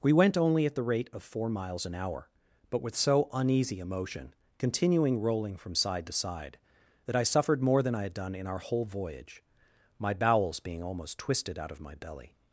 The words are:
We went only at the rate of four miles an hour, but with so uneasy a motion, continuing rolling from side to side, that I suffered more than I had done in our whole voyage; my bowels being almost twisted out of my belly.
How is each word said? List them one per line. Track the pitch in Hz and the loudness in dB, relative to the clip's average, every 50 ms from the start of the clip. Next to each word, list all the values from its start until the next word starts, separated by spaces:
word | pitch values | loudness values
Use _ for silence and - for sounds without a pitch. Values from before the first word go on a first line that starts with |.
We | - 139 151 | 6 6 6
went | 160 185 202 190 | 8 6 6 4
only | 180 165 165 160 160 151 | 4 4 4 4 4 2
at | 147 143 | 2 0
the | 139 120 | -2 0
rate | 117 117 113 - - - | 0 0 0 -2 -4 -10
of | 101 | -14
four | - - - 117 113 | -12 -8 -6 -4 -2
miles | 113 110 98 95 92 90 87 - | -2 -2 -4 -4 -6 -6 -6 -6
an | 90 85 | -6 -6
hour, | 87 92 92 80 67 - _ _ _ _ _ _ _ _ _ | -4 -4 -4 -6 -8 -10 _ _ _ _ _ _ _ _ _
but | - - | -6 -4
with | - 117 - | -4 -2 -2
so | - - 147 139 143 147 - | 0 2 4 4 4 2 0
uneasy | - 131 131 131 131 131 127 - 107 92 | -2 0 2 2 4 2 2 0 -4 -8
a | 90 | -6
motion, | 90 92 92 92 - - - 65 - - _ _ _ _ | -6 -4 -4 -4 -4 -6 -12 -12 -14 -18 _ _ _ _
continuing | _ - 127 - - 170 180 175 165 156 135 127 110 | _ -2 -2 2 2 2 4 4 4 4 2 2 2
rolling | 104 113 113 110 107 104 95 | 0 0 0 0 -2 -6 -8
from | 90 - 98 85 | -10 -12 -4 -2
side | - - 101 92 90 80 | -2 0 0 -2 -4 -6
to | 82 - | -4 -6
side, | - - 95 87 80 76 67 - _ _ _ _ _ _ _ _ _ _ | -4 -4 -4 -6 -8 -10 -12 -16 _ _ _ _ _ _ _ _ _ _
that | - 120 | -2 0
I | 123 117 | 0 0
suffered | - - 151 147 - 156 135 | 4 4 4 4 4 2 4
more | 131 131 131 139 | 4 4 4 4
than | 127 127 117 | 4 2 0
I | 107 | -2
had | 101 98 | -4 -6
done | 90 104 95 95 95 | -6 -6 -6 -6 -6
in | 95 95 | -6 -6
our | 95 95 92 | -6 -6 -6
whole | - - 120 120 117 | -4 -2 -2 -2 -2
voyage; | 104 95 98 95 82 73 64 62 - - - _ _ _ _ _ _ _ _ _ _ _ _ | -2 -4 -6 -6 -6 -8 -12 -14 -18 -20 -20 _ _ _ _ _ _ _ _ _ _ _ _
my | 101 101 104 | -2 -2 0
bowels | 92 113 113 117 110 98 85 82 - | 2 4 4 6 4 4 0 -2 -6
being | _ 90 85 85 85 | _ -8 -8 -6 -6
almost | 87 95 87 80 - - - | -6 -6 -6 -8 -8 -10 -8
twisted | - - 131 - - - 90 85 | -2 -2 -2 0 -2 -4 -8 -8
out | 78 78 | -8 -10
of | - - | -10 -12
my | - 71 73 | -12 -14 -14
belly. | 73 - 82 78 69 60 - _ _ _ _ | -14 -12 -12 -12 -14 -16 -20 _ _ _ _